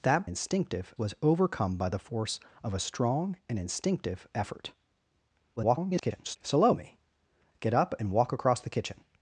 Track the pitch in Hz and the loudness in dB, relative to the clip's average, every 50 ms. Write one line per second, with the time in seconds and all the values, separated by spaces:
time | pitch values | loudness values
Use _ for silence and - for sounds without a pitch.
0 | - 131 143 170 208 - 87 - - - 180 196 175 - - 90 90 - - - | 4 4 4 4 2 -4 -6 -8 -2 0 0 0 0 -2 -4 -6 -6 -8 -6 -4
1 | 113 101 - _ - 151 165 165 190 175 - - 107 92 92 87 95 92 98 95 | -4 -4 -4 _ 4 4 4 4 2 0 2 0 0 0 0 0 0 -2 -2 -4
2 | - - - 113 110 - - - - - _ - - - 92 92 - - - - | -6 -6 -6 -4 -4 -4 -6 -10 -12 -20 _ -10 -8 -6 -4 -4 -6 -6 -2 0
3 | 123 120 127 151 175 196 180 _ _ - 120 101 87 92 - - - 190 190 - | 0 0 2 0 -2 -4 -6 _ _ -6 -4 -4 -4 -4 -6 -4 -2 -2 -2 -2
4 | - 87 90 - - _ - - 101 - - - - - _ _ _ _ _ _ | -2 -6 -6 -6 -10 _ -4 -4 -4 -4 -6 -12 -12 -18 _ _ _ _ _ _
5 | _ _ _ _ _ _ _ _ _ _ _ 117 110 113 123 156 180 190 185 170 | _ _ _ _ _ _ _ _ _ _ _ 0 2 4 4 2 2 0 -2 0
6 | - 120 104 - - - - _ - - - 147 196 247 - - - - _ _ | 0 -2 -4 -4 -10 -12 -12 _ -4 0 4 6 6 6 4 2 -4 -16 _ _
7 | _ _ _ _ _ _ _ _ _ _ _ _ - 143 131 131 175 - - - | _ _ _ _ _ _ _ _ _ _ _ _ -2 2 2 2 2 0 -2 -4
8 | 110 98 92 110 123 - - - - 131 123 - - - - 117 - - - - | -2 0 2 2 2 2 -2 0 2 2 2 2 -2 -4 -4 -4 -4 -4 -12 -14
9 | _ _ _ _ | _ _ _ _